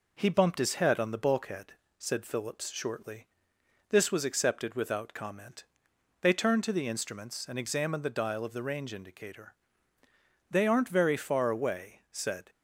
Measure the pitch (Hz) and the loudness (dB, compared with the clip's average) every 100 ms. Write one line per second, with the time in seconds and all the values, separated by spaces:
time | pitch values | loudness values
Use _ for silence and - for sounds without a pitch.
0 | _ - 202 180 185 - 123 - 165 117 | _ 0 4 6 4 4 -2 2 2 4
1 | 110 110 139 135 - 98 101 - _ _ | 0 0 2 2 -2 -12 -12 -20 _ _
2 | - 120 - 117 107 - - - 120 110 | -4 -4 -2 -6 -6 -10 -10 -6 -6 -6
3 | - 110 _ _ _ _ _ _ _ 208 | -12 -16 _ _ _ _ _ _ _ 4
4 | 190 175 139 - 131 - 113 123 110 107 | 4 0 0 2 0 0 -4 -4 -2 -2
5 | 113 - 104 101 107 - - _ _ _ | -4 -10 -12 -12 -16 -20 -20 _ _ _
6 | _ _ 180 180 226 226 220 185 131 113 | _ _ 2 4 2 2 2 0 -2 -4
7 | - 101 113 - - 127 120 147 151 156 | -6 -10 -12 -12 -8 -6 -2 -2 0 -2
8 | 143 120 110 110 117 120 127 143 135 104 | -2 -2 -2 -2 -4 -4 -4 -6 -6 -10
9 | 92 - 104 - 107 _ _ _ _ _ | -12 -14 -14 -14 -20 _ _ _ _ _
10 | _ _ _ _ _ 180 214 240 254 180 | _ _ _ _ _ 2 4 4 4 4
11 | 165 143 - 135 123 113 131 90 95 - | 4 2 0 2 2 2 0 -2 -8 -20
12 | _ - - 92 - _ | _ -6 -4 -4 -10 _